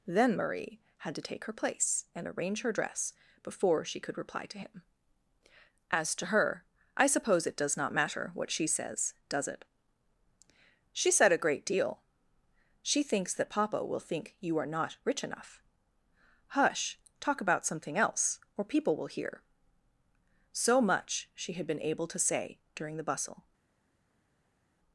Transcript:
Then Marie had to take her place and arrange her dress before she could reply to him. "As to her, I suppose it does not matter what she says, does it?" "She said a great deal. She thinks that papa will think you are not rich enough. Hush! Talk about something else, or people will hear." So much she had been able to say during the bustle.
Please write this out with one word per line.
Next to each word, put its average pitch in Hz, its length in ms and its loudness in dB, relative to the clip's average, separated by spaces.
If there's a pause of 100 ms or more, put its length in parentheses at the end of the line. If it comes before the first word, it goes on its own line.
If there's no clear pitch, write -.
Then 214 300 4
Marie - 440 -4 (180)
had - 180 -6
to 165 60 -2
take - 260 -8
her 220 80 -6
place - 520 -2 (100)
and 170 120 -6
arrange 190 340 -2
her 233 120 0
dress - 400 -4 (300)
before - 420 2
she - 140 -8
could - 180 -8
reply - 300 -8
to - 120 -14
him. - 240 -14 (1080)
"As 160 240 0
to 208 120 -6
her, 196 380 2 (300)
I 269 120 6
suppose 214 400 4
it 131 100 -4
does 143 180 0
not 143 180 -2
matter 156 400 -2
what - 180 -6
she 160 160 0
says, - 460 -4 (140)
does 143 200 -2
it?" - 180 -10 (1300)
"She - 180 2
said 220 200 6
a 165 60 6
great 151 280 0
deal. - 380 -2 (760)
She - 220 2
thinks 196 300 0
that - 160 -2
papa 214 360 0
will - 140 -2
think - 400 -8
you 165 180 -2
are 147 80 0
not 156 400 -4
rich - 180 0
enough. - 380 -12 (880)
Hush! - 500 2 (200)
Talk 277 220 0
about 180 260 2
something 156 300 -4
else, - 420 2 (180)
or 208 80 -2
people 294 320 2
will 143 160 -6
hear." - 300 -8 (1120)
So 247 280 4
much - 540 2
she - 180 -10
had 165 140 -4
been 151 140 -2
able 156 260 -2
to 170 120 -8
say - 420 -2 (140)
during 156 220 -8
the 160 60 -8
bustle. - 440 -4 (1500)